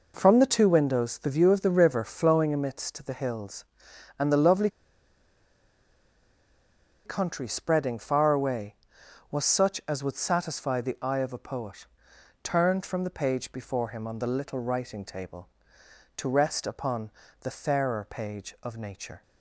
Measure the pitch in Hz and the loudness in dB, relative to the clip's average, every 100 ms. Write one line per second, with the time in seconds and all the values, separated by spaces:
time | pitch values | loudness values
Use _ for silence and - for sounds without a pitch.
0 | _ - 190 233 262 - 208 165 143 127 | _ 4 6 8 6 6 6 6 4 0
1 | 120 - 147 139 175 196 196 180 170 123 | -2 -4 -4 4 4 4 2 6 6 4
2 | 107 - 160 160 156 147 139 - - - | -6 0 4 4 2 0 -4 -6 -12 -12
3 | 139 127 131 113 101 - - _ - - | -10 -6 -4 -4 -8 -14 -20 _ -20 -20
4 | - - 143 147 156 190 208 _ _ _ | -20 -4 2 6 6 4 0 _ _ _
5 | _ _ _ _ _ _ _ _ _ _ | _ _ _ _ _ _ _ _ _ _
6 | _ _ _ _ _ _ _ _ _ _ | _ _ _ _ _ _ _ _ _ _
7 | - - 180 - 120 - - 160 135 117 | -10 -4 -4 -4 -8 -6 0 0 0 -6
8 | - 143 151 143 139 120 104 _ _ _ | 0 2 4 2 0 -4 -8 _ _ _
9 | - - _ 143 - - 196 - - 139 | -20 -20 _ -4 -2 2 2 0 -6 -4
10 | 139 - - 175 170 - 139 127 120 - | -4 -6 -2 -2 -2 -8 -4 -2 -4 -6
11 | 131 135 127 127 - 127 107 - - _ | -4 -2 -4 -8 -8 -8 -8 -14 -20 _
12 | _ - _ _ - 170 180 190 - 180 | _ -20 _ _ -4 0 2 0 -4 -4
13 | 180 - 135 131 - 131 - 127 117 117 | -4 -2 -2 -2 -4 -12 -4 -4 -4 -6
14 | 110 113 120 131 139 131 120 127 123 107 | -8 -4 -2 -2 -4 -6 -4 -4 -4 -10
15 | 98 95 92 87 - _ _ _ - - | -10 -10 -10 -12 -18 _ _ _ -20 -20
16 | _ - 135 135 151 - - - 139 117 | _ -8 0 2 0 -2 -8 -6 -4 -4
17 | 110 _ - _ 123 - - 139 135 110 | -8 _ -20 _ -12 -8 -2 0 0 -2
18 | 101 - 107 104 - - 123 113 104 95 | -6 -8 -8 -8 -12 -12 -12 -10 -12 -12
19 | - 78 _ _ | -16 -18 _ _